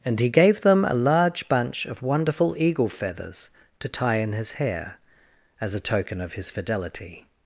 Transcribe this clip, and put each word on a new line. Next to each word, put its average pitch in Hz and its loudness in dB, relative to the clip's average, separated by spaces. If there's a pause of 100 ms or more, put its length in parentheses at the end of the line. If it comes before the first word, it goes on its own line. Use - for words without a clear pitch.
And 117 0
he 123 2
gave 190 6
them 196 6
a - 0
large 156 2
bunch 127 0
of - -10
wonderful 156 0
eagle 156 2
feathers 90 -10 (300)
to - -8
tie 120 0
in 107 -2
his 110 -6
hair 92 -6 (600)
as 104 -4
a 101 -4
token 98 -2
of 87 -8
his - -8
fidelity. 90 -8 (180)